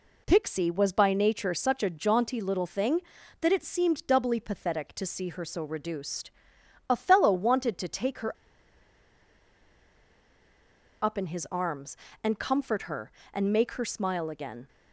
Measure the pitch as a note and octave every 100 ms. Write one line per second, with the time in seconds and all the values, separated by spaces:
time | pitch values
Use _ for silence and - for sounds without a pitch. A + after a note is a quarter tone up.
0 | _ _ - G4+ - - E3+ E3+ G3+ F#3
1 | G3 G3 G#3 A3 F#3+ E3+ C4 C4 G3 D#3+
2 | G#3 A3+ A#3+ A#3+ F#3+ F#3 F3 G3+ A3 E4+
3 | - - - - E4 F#4+ - - F4 D#4+
4 | - C4 A#3+ A#3 - G3+ F3+ D#3+ D3 -
5 | F#3 - F3+ D#3+ E3 E3+ D3+ D#3 E3+ D#3
6 | C#3 - - _ _ _ _ - - A#3+
7 | - G4 C#4+ F#3 G#3+ B3+ B3+ F#3+ F#3 -
8 | B3+ - A3 - _ _ _ _ _ _
9 | _ _ _ _ _ _ _ _ _ _
10 | _ _ _ _ _ _ _ _ _ _
11 | G#3+ G#3+ F#3 F3 - F3+ F3+ C#3+ C#3+ -
12 | - - A3 G#3+ - C4+ - G#3 - C#3
13 | A2 - - - G3+ G#3+ A#3 - A#3 -
14 | F#3+ F3+ D#3+ D#3 C3+ A#2+ C3+ _ _